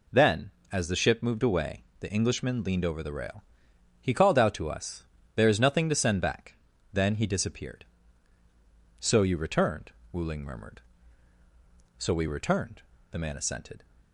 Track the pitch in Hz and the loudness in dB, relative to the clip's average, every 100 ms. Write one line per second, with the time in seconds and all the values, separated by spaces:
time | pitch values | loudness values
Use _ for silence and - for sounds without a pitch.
0 | _ 110 143 82 - _ _ 95 82 90 | _ 4 4 2 -8 _ _ -6 -2 2
1 | 123 113 120 110 123 87 69 - - _ | 4 4 0 0 2 2 -2 -10 -20 _
2 | - 104 113 - 131 123 92 92 85 78 | -4 0 0 0 -4 -4 -2 0 -2 -4
3 | 76 71 58 - _ _ _ _ _ _ | -8 -8 -10 -12 _ _ _ _ _ _
4 | - 123 196 135 107 - 78 67 - - | -4 4 4 6 2 2 -8 -8 -12 -16
5 | _ _ _ - 110 104 127 - 160 147 | _ _ _ 4 4 6 2 2 0 0
6 | 123 98 80 - - _ _ _ _ 98 | 0 2 0 -4 -16 _ _ _ _ 0
7 | 98 107 110 98 - - 67 - - _ | 0 2 -2 -2 -4 -6 -14 -14 -20 _
8 | _ _ _ _ _ _ _ _ _ _ | _ _ _ _ _ _ _ _ _ _
9 | - 113 95 82 82 - 175 78 - - | 2 4 4 0 0 0 0 -2 -14 -20
10 | - 87 82 76 69 60 53 - - _ | -10 -6 -4 -6 -8 -12 -14 -20 -20 _
11 | - - _ _ - - - - _ _ | -20 -20 _ _ -20 -20 -20 -20 _ _
12 | - 82 78 73 - 190 95 - - - | -2 0 0 -4 -2 -2 -2 -12 -20 -20
13 | _ 85 78 69 - 62 - - - _ | _ -6 -6 -6 -8 -8 -12 -20 -20 _
14 | _ | _